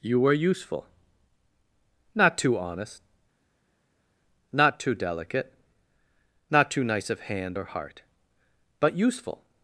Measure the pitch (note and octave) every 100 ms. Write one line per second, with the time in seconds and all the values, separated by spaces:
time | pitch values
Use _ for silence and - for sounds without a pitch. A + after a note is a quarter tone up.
0 | A2 B2 C3+ D3 F3 F3+ - - - _
1 | _ _ _ _ _ _ _ _ _ _
2 | _ A3 F3+ - C#3 A2 F2 F2 G#2 -
3 | _ _ _ _ _ _ _ _ _ _
4 | _ _ _ _ _ C3+ D3 - - A2+
5 | F2+ E2+ E2 - - _ _ _ _ _
6 | _ _ _ _ _ D3+ C#3 - A#2+ G#2+
7 | - A2 - G2 F#2 F2+ F#2+ E2+ D2 -
8 | _ _ _ _ _ _ _ _ D3+ E3
9 | A#3+ B3 - - _ _